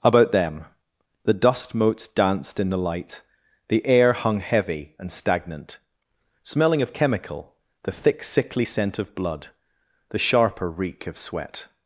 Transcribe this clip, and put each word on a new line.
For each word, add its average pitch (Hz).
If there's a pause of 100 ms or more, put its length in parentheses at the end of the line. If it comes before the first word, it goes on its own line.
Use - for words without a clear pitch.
About 120
them 78 (580)
the 110
dust 123
motes 110
danced 98
in 95
the 92
light, 87 (460)
the 110
air 123
hung 110
heavy 92
and 92
stagnant, 85 (640)
smelling 156
of -
chemical, 107 (280)
the 95
thick -
sickly -
scent 101
of 101
blood, 82 (600)
the 104
sharper 110
reek 87
of 82
sweat. - (180)